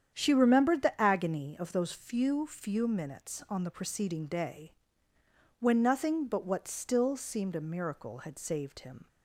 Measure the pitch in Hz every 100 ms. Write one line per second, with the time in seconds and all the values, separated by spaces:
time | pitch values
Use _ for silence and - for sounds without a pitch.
0 | _ - - 269 247 262 277 330 277 -
1 | 208 190 170 156 143 151 175 185 175 -
2 | - 240 262 285 302 - - 208 233 208
3 | 147 131 - - - 196 175 - 185 -
4 | 202 165 151 170 151 147 156 _ _ _
5 | _ _ _ _ _ _ 240 233 240 269
6 | 311 320 269 202 180 185 - - - 247
7 | 254 277 - 220 190 165 156 175 170 139
8 | 117 120 156 139 - 156 139 - 131 131
9 | - _